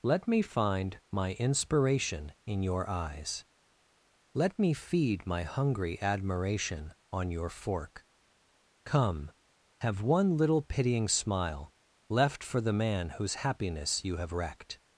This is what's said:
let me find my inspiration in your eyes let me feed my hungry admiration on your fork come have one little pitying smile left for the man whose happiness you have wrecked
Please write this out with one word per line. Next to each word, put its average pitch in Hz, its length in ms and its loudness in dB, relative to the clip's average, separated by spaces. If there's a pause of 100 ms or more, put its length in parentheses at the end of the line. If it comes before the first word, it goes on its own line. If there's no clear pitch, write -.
let 151 240 2
me 226 140 4
find 95 560 0 (140)
my 95 220 0
inspiration 131 960 0 (160)
in 98 160 -2
your 92 260 0
eyes 78 560 -6 (880)
let 175 240 0
me 185 160 4
feed 135 540 0
my 87 160 0
hungry 98 580 -2
admiration 95 920 -2 (180)
on 90 220 -2
your 85 160 -4
fork - 560 -6 (800)
come 87 480 0 (480)
have 104 200 0
one 170 360 4
little 156 240 4
pitying 120 480 2
smile 85 640 -2 (360)
left 127 360 2
for 123 160 -2
the 110 100 0
man 101 380 0
whose - 340 -6
happiness 90 600 -4
you 90 120 -2
have 82 140 -6
wrecked 85 480 -6 (180)